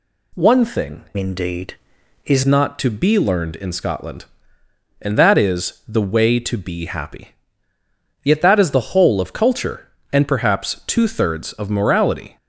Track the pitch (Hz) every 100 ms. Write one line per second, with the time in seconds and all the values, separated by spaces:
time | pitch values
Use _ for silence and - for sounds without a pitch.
0 | _ _ _ - 175 254 233 - 73 76
1 | - 98 95 92 90 87 95 - _ _
2 | _ _ - 139 131 139 143 - 131 107
3 | 190 220 117 90 82 82 92 85 92 80
4 | 80 69 - _ _ _ _ _ _ _
5 | 104 107 175 185 101 90 - - - 110
6 | 101 110 113 120 120 110 92 85 82 82
7 | 73 - - _ _ _ _ _ _ _
8 | _ _ 139 151 180 208 175 131 - 190
9 | 170 98 90 - 240 240 - - _ _
10 | _ 143 139 127 117 98 - - - -
11 | 226 - 90 80 - - 104 101 107 185
12 | 170 78 - _